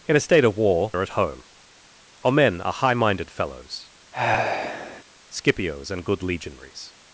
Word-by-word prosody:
In 155 - +3
a - - +7
state 130 - +5
of 105 -3 +3
war 105 -2 +1
are 90 - -2
at 95 - -3
home, - - -2 0.8
our 125 - +4
men 130 -11 +4
are - - -2
high 130 -1 +2
minded 105 -7 0
fellows, - - -8 1.4
Scipios 70 +3 -2
and 90 -2 -7
good 100 -2 -2
legionaries. 90 -3 -9
100 Hz, 150 wpm, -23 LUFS, 90-120 Hz, 1.4 s, a